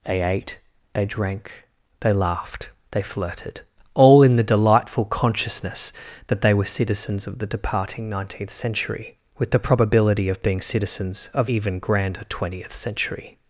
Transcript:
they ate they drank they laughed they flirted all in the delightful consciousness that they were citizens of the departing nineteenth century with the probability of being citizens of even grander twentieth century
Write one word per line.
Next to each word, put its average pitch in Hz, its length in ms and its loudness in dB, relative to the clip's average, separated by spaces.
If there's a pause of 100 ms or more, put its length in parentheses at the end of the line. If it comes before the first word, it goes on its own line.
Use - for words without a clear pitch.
they 92 180 -2
ate 92 360 -4 (340)
they 104 120 0
drank 98 600 -6 (340)
they 107 140 2
laughed 90 580 -4 (200)
they 101 120 -4
flirted - 580 -8 (340)
all 139 280 10
in 127 140 6
the 117 60 4
delightful 110 640 4
consciousness - 840 -2 (380)
that 101 120 -2
they 104 120 4
were 101 120 2
citizens 104 640 -4
of 101 120 -10
the 107 80 -6
departing 107 640 -6
nineteenth 98 420 -8
century - 640 -6 (220)
with 131 140 -2
the 127 80 4
probability 107 680 2
of 95 140 -4
being 95 180 0
citizens 98 720 -4
of 131 180 -2
even 101 280 -2
grander 98 500 -2
twentieth 90 460 -8
century - 640 -6 (100)